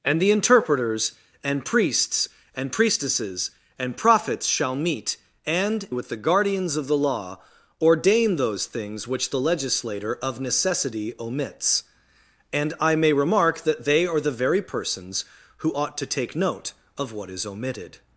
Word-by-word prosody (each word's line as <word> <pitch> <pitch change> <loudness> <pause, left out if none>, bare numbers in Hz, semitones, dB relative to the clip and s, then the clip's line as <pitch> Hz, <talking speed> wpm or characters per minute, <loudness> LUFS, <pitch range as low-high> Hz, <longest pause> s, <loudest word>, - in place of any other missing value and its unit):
And 150 +4 +2
the 195 +2 +6
interpreters, 145 - +4 0.3
and 140 -1 -2
priests, - - +3 0.3
and 130 0 -5
priestesses, 135 - +1 0.3
and 125 -1 -5
prophets 225 -1 +3
shall 130 -4 +1
meet, 160 +2 -2 0.3
and, 200 +5 0
with 125 0 -5
the - - -5
guardians 185 - +1
of 150 -3 -3
the 150 0 +2
law, 105 -10 -2 0.4
ordain 190 +7 +5
those 110 - -1
things 105 -1 -7
which 130 0 -2
the 135 - -1
legislator 125 -9 -1
of 130 0 -4
necessity 130 - 0
omits; 125 +5 0 0.7
and 150 +2 -1
I 160 +1 +4
may 155 -1 +4
remark 165 +3 +3
that 155 -2 -1
they 150 +4 +4
are 165 -4 0
the 150 0 0
very 130 - +1
persons 95 - -4 0.3
who 160 - -2
ought 145 +1 -3
to 145 - -3
take 130 -1 -3
note 185 +3 -2 0.2
of 140 -4 -5
what 105 -3 -10
is 95 0 -4
omitted. 120 +6 -8
145 Hz, 150 wpm, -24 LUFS, 125-165 Hz, 0.7 s, the